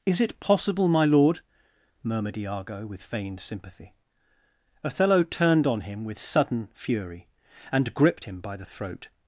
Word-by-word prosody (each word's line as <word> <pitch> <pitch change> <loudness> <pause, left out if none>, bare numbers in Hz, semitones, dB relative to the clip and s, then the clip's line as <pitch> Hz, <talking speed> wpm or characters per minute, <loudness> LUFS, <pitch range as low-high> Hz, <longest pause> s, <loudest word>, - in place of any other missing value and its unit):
"Is 185 -2 +3
it 235 -2 0
possible, 200 -1 +2
my 160 -2 +5
lord?" 150 +2 +5 0.6
murmured 110 -2 -3
Iago, 100 0 -7
with 100 -2 -12
feigned 100 -4 -7
sympathy. 95 -1 -11 0.9
Othello 190 -2 +4
turned 165 -3 +3
on 115 -6 0
him 100 +2 -9
with 110 -1 -8
sudden 125 -8 0
fury, 95 -10 -5 0.4
and 135 -3 +1
gripped 155 +4 +3
him 95 -5 -10
by 100 +2 -8
the 95 -1 -13
throat. - - -11
115 Hz, 150 wpm, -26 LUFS, 100-160 Hz, 0.9 s, my